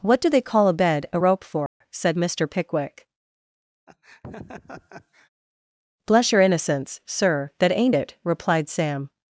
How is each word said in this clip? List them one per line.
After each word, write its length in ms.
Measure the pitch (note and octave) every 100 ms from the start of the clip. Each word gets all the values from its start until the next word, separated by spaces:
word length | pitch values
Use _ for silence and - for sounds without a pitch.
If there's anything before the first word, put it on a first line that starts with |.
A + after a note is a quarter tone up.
'What 200 | G3 B3+
do 100 | E4+
they 100 | C#4+
call 260 | - G#3+ G3+
a 60 |
bed 320 | E3+ F3+ D3+ -
a 60 |
rope 280 | F3 F3+ F#3+
for?' 420 | - D#3 C#3+ _ _
said 260 | - F3+ E3
Mister 300 | E3+ - D#3
Pickwick. 600 | F#3+ - D#3+ C#3 - _ _ _ _ _ _ _ _ _ - _ - - - - - - - _ - _ _ _ _ _ _ _ _ _ _ -
'Bless 240 | A3 B3
your 100 | G#3+
innocence, 580 | F#3+ E3+ - C#3+ C3+ -
sir, 460 | - - F#3+ D3 C#3 _
that 120 | F3+
ain't 240 | F3+ B3+
it,' 220 | D3+ - _
replied 460 | E3+ E3 - E3 D3+
Sam. 420 | - D3+ C#3+ C#3 _